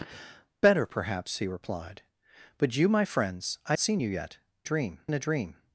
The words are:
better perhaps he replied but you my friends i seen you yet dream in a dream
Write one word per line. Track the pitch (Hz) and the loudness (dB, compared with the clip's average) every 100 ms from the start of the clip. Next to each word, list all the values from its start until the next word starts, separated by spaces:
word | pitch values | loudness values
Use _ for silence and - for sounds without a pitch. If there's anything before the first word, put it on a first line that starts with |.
| - - - - _ _ | -16 -18 -18 -20 _ _
better | 202 185 | 6 6
perhaps | 117 - 95 92 - - | 2 -2 -2 -2 -4 -4
he | 98 | -4
replied | 92 - 90 85 98 _ _ _ - - _ | -4 -6 -6 -8 -14 _ _ _ -20 -20 _
but | 139 | 0
you | 120 185 | 4 4
my | 214 | 4
friends | 202 - 98 90 - - | 2 0 0 -4 -8 -10
i | - 151 | -2 0
seen | - 208 | 2 0
you | 113 | 0
yet | 92 80 - _ _ | -2 -6 -14 _ _
dream | - 156 110 80 - | -4 -2 -2 -6 -4
in | |
a | 147 | -4
dream | 156 156 90 - _ | 0 -2 -4 -10 _